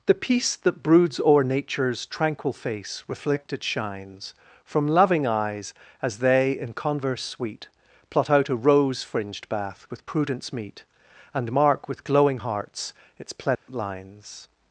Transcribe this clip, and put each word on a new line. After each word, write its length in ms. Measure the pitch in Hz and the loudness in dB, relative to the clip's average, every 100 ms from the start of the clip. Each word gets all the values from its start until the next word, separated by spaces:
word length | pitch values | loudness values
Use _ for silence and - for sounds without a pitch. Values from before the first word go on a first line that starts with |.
| - | 4
The 80 | |
peace 420 | 185 - 247 - - | 2 2 0 0 -2
that 180 | 185 - | -2 -2
broods 380 | 156 165 175 - | 4 6 6 2
O'er 200 | 151 147 | 4 4
Nature's 640 | 127 135 - - 127 117 - | 4 -2 -4 -2 -2 -2 -10
tranquil 460 | - 156 151 143 | -2 -2 -2 -6
face 500 | - 131 107 95 - - | -6 -8 -8 -10 -14 -10
reflected 560 | 135 151 143 - - | -8 -4 -4 -4 -8
shines 720 | - 135 107 98 98 98 - _ _ _ | -6 -6 -6 -8 -12 -16 -18 _ _ _
From 240 | _ 156 147 | _ -2 2
loving 380 | 165 185 170 131 | 4 4 4 2
eyes, 480 | 110 107 104 98 _ - _ | 0 -2 -6 -12 _ -20 _
as 160 | 135 104 | -6 0
they 400 | 127 131 135 139 | 4 4 2 -2
in 140 | 123 | -6
converse 500 | - 151 147 131 123 | -6 -4 -2 -4 -6
sweet 440 | - - 120 - - _ _ _ _ | -8 -8 -8 -8 -18 _ _ _ _
Plot 180 | 151 131 | -2 4
out 220 | 143 139 | 2 2
a 60 | |
rose 480 | 123 131 143 139 127 | 2 4 6 4 -2
fringed 440 | - 123 104 101 - | -6 -6 -6 -10 -6
bath 380 | 110 98 95 - | -6 -6 -10 -16
with 160 | 127 | -16
prudence 480 | - 156 143 127 - | -6 -4 -2 -4 -8
meet, 320 | 123 101 - _ _ _ - - | -10 -10 -14 _ _ _ -20 -8
And 160 | 139 117 | -6 0
mark 380 | 135 147 131 - | 4 4 2 -4
with 160 | 123 | -10
glowing 320 | - 143 143 | 2 4 4
hearts 580 | 131 117 104 - - - _ _ _ | 0 -4 -6 -6 -10 -12 _ _ _
its 160 | - | -16
"pleasant 400 | - 147 127 _ | -6 -4 -4 _
lines." 760 | 127 101 95 95 104 - - - _ _ | -8 -8 -8 -14 -20 -20 -20 -20 _ _